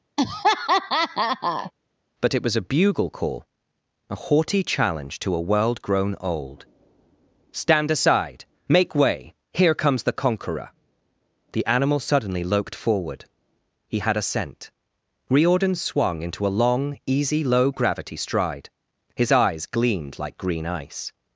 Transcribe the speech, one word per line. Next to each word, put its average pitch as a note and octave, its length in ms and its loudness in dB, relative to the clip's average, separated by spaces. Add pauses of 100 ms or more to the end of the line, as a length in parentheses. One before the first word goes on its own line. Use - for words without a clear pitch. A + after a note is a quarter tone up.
(2250)
But B2 140 2
it B2 80 0
was A2 140 0
a A2 60 2
bugle D3 480 2
call, C2+ 360 -4 (640)
a G#2 60 -4
haughty D#3+ 480 2
challenge E2 560 -2
to F#2 160 0
a E2 40 -2
world G#2 420 0
grown G2 380 0
old D2+ 460 -6 (880)
stand D3+ 380 0
aside, G#2 540 0 (240)
make F3+ 260 4
way, F#2 380 2 (220)
here E3+ 180 4
comes C#3 300 0
the A#2+ 100 0
conqueror! F2+ 560 -4 (840)
The A2 120 0
animal C#3 340 2
suddenly G2 460 0
loped G2+ 300 0
forward. F2+ 500 -2 (640)
He G#2+ 120 -2
had G#2+ 140 0
a G#2+ 80 0
scent. - 480 -6 (600)
Riordan F3 440 4
swung G2 460 -2
into F2 260 -2
a G2 60 2
long, B2 540 0
easy C#3+ 360 0
low B2+ 280 2
gravity F#2 460 -2
stride. E2 520 -4 (460)
His B2 180 0
eyes G2+ 320 2
gleamed G2+ 540 -2
like D2+ 180 -8
green E2 300 -2
ice. E2 460 -8 (240)